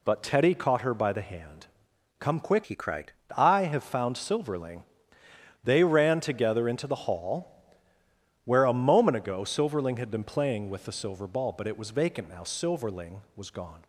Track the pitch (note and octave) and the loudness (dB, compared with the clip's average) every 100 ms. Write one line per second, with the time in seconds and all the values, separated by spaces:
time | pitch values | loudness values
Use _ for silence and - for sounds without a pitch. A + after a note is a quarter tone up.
0 | - G#2+ - C#3+ E3 F#3 - B2 C3 A2 | 0 0 2 4 4 4 0 0 0 0
1 | G#2 G2+ F#2 F2+ D#2 D#2 - _ _ _ | 0 0 -6 -12 -14 -20 -20 _ _ _
2 | _ _ C#3+ D#3+ - G#3 - G#2+ - D2+ | _ _ -4 -4 0 -2 0 -8 -6 -6
3 | - _ _ - D3 G3 F3+ D3 - C3 | -10 _ _ 2 4 4 2 -4 -2 -2
4 | B2 B2 - A3 C#3+ F2+ E2 F2 - _ | -2 -4 -4 -4 -4 -8 -8 -14 -18 _
5 | _ _ - - - _ A#2 C#3+ F3 D#3 | _ _ -20 -20 -20 _ 2 4 6 6
6 | D#3 D#3+ D#3 A#2+ A2+ A2+ A#2+ A#2+ C3+ C3+ | 4 2 -2 0 2 2 0 -2 -4 -4
7 | - F2 F2+ D3 F3 - _ _ _ _ | -2 -4 -2 -6 -6 -20 _ _ _ _
8 | _ _ _ _ - B2 C3 B2 C3 F#3+ | _ _ _ _ 2 4 6 4 6 6
9 | A3 A#2+ G2+ F#2+ G2 - D3 D3+ C3 A#2+ | 6 2 -4 -6 -4 0 0 2 -2 -2
10 | A#2 A2 G#2 - C#3+ A2 G2+ G2 - - | -4 -6 -4 -2 0 -2 -4 -8 -8 -8
11 | G#2+ F#2+ G2 B2 B2+ - G#2+ G#2+ G#2+ A2+ | -8 -8 -6 -4 -4 -4 -8 -6 -6 -2
12 | E3+ E3+ F2 F2 F2 - E3+ E3+ A#2 F2+ | -2 -4 -12 -12 -10 -4 -2 -2 -4 -6
13 | E2+ G2 - - G2 - F2 D#2+ | -10 -14 -16 -16 -12 -10 -12 -14